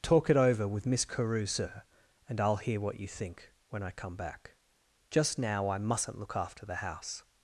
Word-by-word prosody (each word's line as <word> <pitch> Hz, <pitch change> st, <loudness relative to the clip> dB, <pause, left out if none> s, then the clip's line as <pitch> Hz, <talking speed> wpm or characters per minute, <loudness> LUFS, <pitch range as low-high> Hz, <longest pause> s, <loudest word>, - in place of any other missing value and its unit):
Talk 160 Hz, -2 st, +6 dB
it 155 Hz, -, +9 dB
over 125 Hz, -5 st, +6 dB
with 100 Hz, 0 st, -4 dB
Miss 125 Hz, 0 st, +4 dB
Carew, 115 Hz, -4 st, 0 dB
sir, 100 Hz, -, -2 dB, 0.4 s
and 110 Hz, -2 st, -2 dB
I'll 105 Hz, +1 st, +4 dB
hear 105 Hz, +1 st, -2 dB
what 105 Hz, +3 st, -4 dB
you 100 Hz, -, -7 dB
think 95 Hz, -3 st, -10 dB
when 105 Hz, -2 st, -6 dB
I 90 Hz, -, -6 dB
come 95 Hz, -2 st, -10 dB
back. -, -, -9 dB, 0.5 s
Just 155 Hz, -2 st, +4 dB
now 105 Hz, -5 st, 0 dB
I 95 Hz, -, 0 dB
mustn't 110 Hz, +3 st, 0 dB
look -, -, -9 dB
after -, -, -4 dB
the -, -, -6 dB
house." -, -, -6 dB
105 Hz, 200 wpm, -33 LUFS, 100-125 Hz, 0.5 s, it